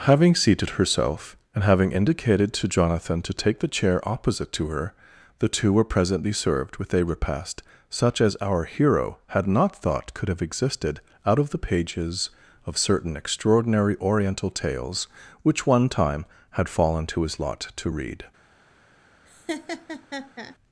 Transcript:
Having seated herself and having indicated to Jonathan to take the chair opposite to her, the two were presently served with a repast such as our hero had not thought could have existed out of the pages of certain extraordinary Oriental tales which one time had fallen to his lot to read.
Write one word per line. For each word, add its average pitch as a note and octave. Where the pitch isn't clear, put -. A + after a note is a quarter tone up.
Having D#3+
seated -
herself -
and G#2+
having F#2+
indicated G#2
to -
Jonathan E2+
to -
take -
the F3
chair F2+
opposite -
to D#2
her, D#2
the A2+
two -
were G#2+
presently F#2+
served D2
with F#2
a F2
repast D#2
such -
as G#2+
our G2
hero E2+
had G2
not B2+
thought -
could -
have F2+
existed D#2+
out G#2+
of D3
the E3
pages F2
of -
certain E2+
extraordinary G#2+
Oriental G2
tales C#2
which -
one B2+
time D2+
had -
fallen D#2+
to E2+
his D#2
lot -
to -
read. C#2